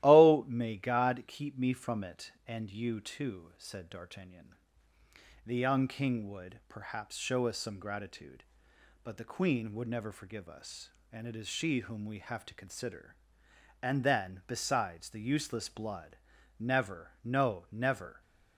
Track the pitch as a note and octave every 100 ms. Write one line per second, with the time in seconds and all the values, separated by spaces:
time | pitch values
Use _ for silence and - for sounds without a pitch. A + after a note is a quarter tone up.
0 | C#3 D#3 D#3+ D3+ A#2+ A#2+ A#2 G#2+ B2 A#2+
1 | B2+ B2 - - C#3+ C3 B2+ B2 - A2+
2 | F#2 D#2 - _ - A2+ G#2+ G2+ A#2+ A2
3 | - - C#3 F#2+ E2 - - G2+ E2 F#2
4 | F2 - F2+ F2+ - - _ _ _ _
5 | _ - - - A2 B2 B2+ C3+ C3 -
6 | C#3 A#2+ G2+ G2+ F2+ - _ G#2+ - A2+
7 | G#2+ - - B2+ A#2+ G#2 A#2 G2 G2+ G#2
8 | G2+ - D2 B1+ - _ _ _ - _
9 | A#2+ G#2+ A2+ - F#3 B2+ A2 G#2 A#2+ A#2+
10 | G#2+ - F#2 G#2+ F2 D2 - - - _
11 | _ A2+ A#2 A2 G#2 - E3 C3 G#2+ A2
12 | G#2 G#2 - A#2 - - G2 - B2 F2
13 | - - _ _ _ - - _ B2 C#3
14 | B2+ B2 F#2 F#2 - A#2+ - C3 G2 E2
15 | - A2 A2+ D3 D3+ A#2 - - A2 F#2+
16 | D#2 - _ - - - A#2 C3 G#2 F2
17 | E2 _ A#2+ C3+ C3 F#2 E2+ G#2+ C3 B2+
18 | F2+ - _ _ _